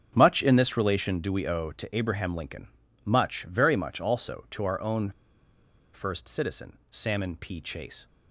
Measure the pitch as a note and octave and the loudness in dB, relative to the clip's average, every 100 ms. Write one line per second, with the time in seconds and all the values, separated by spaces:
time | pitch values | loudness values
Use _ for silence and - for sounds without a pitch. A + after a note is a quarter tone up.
0 | _ - E3 - C3+ B2+ B2+ - G#2 G2+ | _ 8 8 8 6 6 4 2 2 2
1 | - F2+ F#2 F#2+ D2 E2+ D#2+ - - A2+ | 0 -2 -2 -2 -2 -2 -4 -8 -6 -2
2 | A2+ G#2 F#2 E2+ D2 - - _ _ _ | -2 -2 -2 -4 -8 -12 -16 _ _ _
3 | - B2 A2 - F2 F#2 D3 B2 D2+ - | 0 2 2 -4 -6 2 2 2 -2 -4
4 | F2+ A#2+ - - - - G2 F#2+ G#2+ A2+ | -2 -2 -4 -12 -12 -6 -4 -2 -4 -2
5 | G2+ - _ _ _ _ _ _ _ - | -4 -6 _ _ _ _ _ _ _ -8
6 | G2 F2+ - - C#3+ - G1+ - _ - | -6 -6 -6 -4 -4 -6 -12 -18 _ -6
7 | A2+ G2+ F#2 E2+ - F2 - - C#2 - | -2 -2 -2 -6 -10 -10 -8 -10 -10 -14
8 | - _ _ | -16 _ _